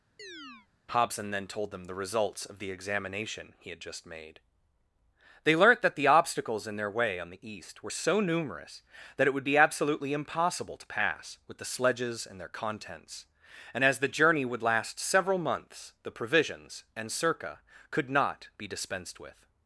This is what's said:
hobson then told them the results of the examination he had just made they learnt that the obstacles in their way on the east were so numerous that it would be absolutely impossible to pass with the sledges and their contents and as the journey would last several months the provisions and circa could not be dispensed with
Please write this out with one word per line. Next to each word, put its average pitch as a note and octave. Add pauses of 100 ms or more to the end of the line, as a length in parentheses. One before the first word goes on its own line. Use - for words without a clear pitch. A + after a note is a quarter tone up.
(880)
hobson A2+
then G2
told G#2
them F#2
the F2+
results G2
of G2+
the G2
examination G2
he G2
had E2+
just -
made D#2+ (1040)
they D#3
learnt A3
that F3
the C#3
obstacles C#3
in G#2
their G#2
way G#2
on E2+
the F#2
east G#2
were G#2
so F#3
numerous D#3+ (340)
that C3+
it C3+
would C#3
be C#3
absolutely D3
impossible D3
to -
pass -
with -
the G#2
sledges B2
and G2
their E2
contents - (460)
and B2
as C3+
the C3+
journey D3+
would A#2+
last A2+
several F#3+
months A#2+
the -
provisions A2 (100)
and A2
circa D3+ (320)
could C#3
not B2+
be G#2
dispensed F#2+
with - (180)